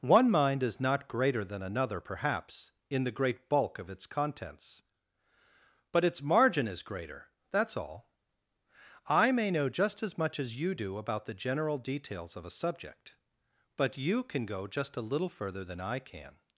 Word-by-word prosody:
One 235 Hz, +3 st, +8 dB
mind 140 Hz, -6 st, +4 dB
is 115 Hz, -6 st, -1 dB
not 140 Hz, +2 st, +1 dB
greater 120 Hz, -2 st, +1 dB
than 100 Hz, 0 st, -8 dB
another, 105 Hz, +8 st, -1 dB
perhaps, -, -, -4 dB, 0.2 s
in 130 Hz, -2 st, 0 dB
the 125 Hz, -, -1 dB
great 130 Hz, +1 st, -1 dB
bulk 145 Hz, -5 st, +2 dB
of 95 Hz, -1 st, -10 dB
its 95 Hz, 0 st, -10 dB
contents; 145 Hz, -1 st, -5 dB, 1.1 s
but 175 Hz, 0 st, +5 dB
its 165 Hz, -5 st, 0 dB
margin 210 Hz, -, +6 dB
is -, -, -6 dB
greater, -, -, -10 dB, 0.2 s
that's -, -, +1 dB
all. -, -, -8 dB, 1.0 s
I -, -, +7 dB
may 230 Hz, -6 st, +3 dB
know 150 Hz, -6 st, +2 dB
just 205 Hz, -, 0 dB
as 215 Hz, -5 st, -3 dB
much 160 Hz, -2 st, -1 dB
as 120 Hz, -4 st, -3 dB
you 175 Hz, +7 st, -1 dB
do 100 Hz, -, -5 dB
about 105 Hz, 0 st, -4 dB
the -, -, -8 dB
general 145 Hz, +9 st, -1 dB
details 115 Hz, -, -7 dB
of 90 Hz, -, -11 dB
a 90 Hz, 0 st, -8 dB
subject, 170 Hz, 0 st, -6 dB, 0.6 s
but -, -, 0 dB
you 190 Hz, -, +1 dB
can 140 Hz, -, -4 dB
go 100 Hz, -1 st, -6 dB
just 140 Hz, +6 st, -3 dB
a 120 Hz, -, -3 dB
little 145 Hz, +11 st, -1 dB
further 95 Hz, -, -7 dB
than 90 Hz, 0 st, -10 dB
I 120 Hz, +7 st, -3 dB
can. 75 Hz, -, -16 dB
130 Hz, 175 wpm, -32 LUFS, 105-155 Hz, 1.1 s, One